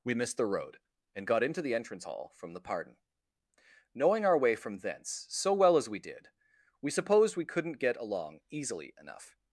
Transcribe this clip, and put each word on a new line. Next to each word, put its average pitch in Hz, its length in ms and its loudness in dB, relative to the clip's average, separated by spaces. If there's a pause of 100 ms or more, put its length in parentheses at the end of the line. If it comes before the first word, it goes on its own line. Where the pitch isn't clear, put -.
We 123 100 0
missed 117 240 -2
the 120 80 2
road, 95 340 -4 (340)
and 98 140 -10
got 113 160 4
into 160 180 -2
the 139 120 -2
entrance 113 320 -4
hall - 300 -10
from 85 200 -14
the 90 80 -12
pardon. 85 360 -6 (960)
Knowing 196 320 2
our 180 120 6
way 120 180 4
from 107 220 -10
thence - 520 -8
so - 240 0
well 185 220 6
as 120 140 2
we 104 100 -6
did, - 300 -16 (520)
we 143 100 -4
supposed 208 440 4
we 170 100 -4
couldn't 160 340 -4
get 123 180 0
along 85 420 -6 (100)
easily 120 500 -8
enough. - 360 -20 (180)